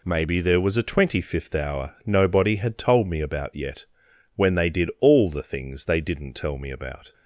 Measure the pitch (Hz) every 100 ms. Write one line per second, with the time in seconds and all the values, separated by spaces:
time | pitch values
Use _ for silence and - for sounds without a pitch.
0 | 92 82 80 90 87 90 98 107 113 -
1 | 190 90 - 80 - 78 73 71 67 _
2 | - 98 95 95 98 107 113 110 - 123
3 | 95 80 73 73 71 73 69 - - _
4 | _ _ _ - 95 87 85 87 85 -
5 | 139 147 98 73 - 69 67 67 - 82
6 | 76 71 71 - 78 69 67 65 67 -
7 | - _